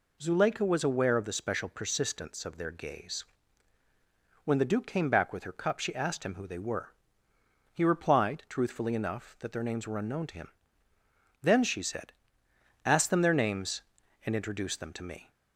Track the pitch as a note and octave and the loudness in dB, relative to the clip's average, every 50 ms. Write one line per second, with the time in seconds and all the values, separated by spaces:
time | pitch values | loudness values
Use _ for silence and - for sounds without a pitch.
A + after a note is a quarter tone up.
0 | _ _ _ _ C#3+ E3 E3+ F3 G3+ A3+ A3 - G#3 F#3+ F3 D#3 D3+ C#3+ B2+ B2+ | _ _ _ _ -2 0 4 6 4 4 4 0 0 2 2 2 2 2 2 4
1 | B2+ B2+ A#2+ A#2 G#2+ G#2 F#2+ - _ - G2 - - F#2 _ - G#2+ - - - | 4 4 4 2 2 -2 -6 -4 _ -2 -2 -2 -4 -6 _ -8 -4 -4 -2 0
2 | C#3 - - - F2 D#2 - - - F2 E2 E2 E2+ D#2+ E2 E2 - D2 C#2+ D2 | -2 -2 -4 -6 -10 -10 -10 -10 -10 -10 -8 -6 -8 -8 -8 -8 -10 -10 -10 -12
3 | - - - - - _ _ _ _ _ _ _ _ _ _ _ _ _ _ _ | -12 -10 -10 -10 -10 _ _ _ _ _ _ _ _ _ _ _ _ _ _ _
4 | _ _ _ _ _ _ _ _ _ D3+ C#3+ C3+ C3+ B2+ F#3+ B3 - - - F3+ | _ _ _ _ _ _ _ _ _ 0 2 2 4 2 2 0 0 -2 -2 0
5 | E3 C#3 A#2 G#2 F2+ - - F#2 - F#2 - - - D#3+ - - - - - C3 | 2 4 4 4 4 2 -4 -10 -10 -10 -12 -6 -6 -6 -4 -4 -6 -6 -4 -2
6 | C3+ E3+ - - - A2 F#2 F2+ G2 F2+ F2+ F2 G2+ A#2 A#2 F2 - - _ _ | -4 -4 -4 -6 -8 -8 -8 -8 -10 -8 -8 -6 -4 -4 -4 -4 -4 -8 _ _
7 | _ _ _ _ _ _ _ _ _ _ _ _ _ _ _ - E3+ E3 E3+ E3 | _ _ _ _ _ _ _ _ _ _ _ _ _ _ _ 2 2 2 2 2
8 | - E3 D3 B2+ G#2+ G#2 C#3+ - - _ - - B2 A#2+ - - A#2 A#2 A#2 A2 | 4 6 6 6 6 4 -2 -6 -12 _ -2 0 0 0 -2 -4 -2 -2 0 0
9 | G#2+ F2+ F#2 A#2 - - - _ - A2+ - A#2 A#2 A#2+ A#2 A2+ A2 A2+ G#2+ G#2 | -2 -2 -4 -6 -10 -16 -16 _ -12 -8 -6 -4 -4 -2 -4 -4 -4 -4 -4 -4
10 | G#2 G#2+ C3 D#3+ E3 - - E2 D#2 - _ _ _ _ _ _ _ _ _ _ | -4 -4 -4 -4 -6 -6 -8 -12 -12 -14 _ _ _ _ _ _ _ _ _ _
11 | _ _ _ _ _ _ _ _ - D3+ G#3+ B3+ A#3+ - - - F2 - - - | _ _ _ _ _ _ _ _ 4 6 6 6 4 2 -2 -4 -4 -6 -6 -8
12 | - - _ _ _ _ _ _ _ _ _ _ _ _ _ _ _ B2 C#3+ D#3+ | -10 -12 _ _ _ _ _ _ _ _ _ _ _ _ _ _ _ 4 4 4
13 | - - F#3+ F3 F3 E3+ E3 C#3+ A2+ G#2+ G2+ F#2+ F#2+ - - - _ _ _ _ | 4 4 4 4 4 4 4 4 2 2 0 -2 -4 -6 -6 -8 _ _ _ _
14 | _ _ _ _ - - A2 A2 F#2+ G#2+ G2+ G#2 G2 F#2 - - - D#2+ D#2+ - | _ _ _ _ -4 -2 -2 -2 -2 -4 -4 -4 -4 -4 -4 -8 -8 -12 -10 -10
15 | F2+ F2 D#2+ - - _ _ _ _ _ _ | -10 -10 -12 -12 -16 _ _ _ _ _ _